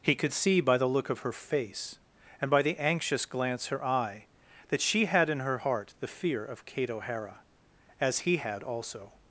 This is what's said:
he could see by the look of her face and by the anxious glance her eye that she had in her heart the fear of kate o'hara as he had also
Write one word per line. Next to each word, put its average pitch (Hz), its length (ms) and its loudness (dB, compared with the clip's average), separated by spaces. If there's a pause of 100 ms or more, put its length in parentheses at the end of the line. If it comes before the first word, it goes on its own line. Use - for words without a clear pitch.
he 147 140 2
could 139 180 0
see 190 280 4
by 127 160 6
the 127 100 2
look 131 220 0
of 117 100 -2
her 123 120 -4
face - 680 -6 (400)
and 139 100 -2
by 139 120 6
the 151 160 0
anxious 151 480 0
glance 127 420 -2
her 135 160 -4
eye 117 440 -2 (420)
that 143 120 0
she 214 240 2
had 165 240 4
in 147 120 -2
her 131 180 0
heart 117 400 -2
the 127 80 -4
fear 131 360 -2
of 113 220 -12
kate 127 240 -2
o'hara 110 520 -6 (580)
as 131 200 2
he 175 180 2
had 107 260 -4
also 113 500 -8 (160)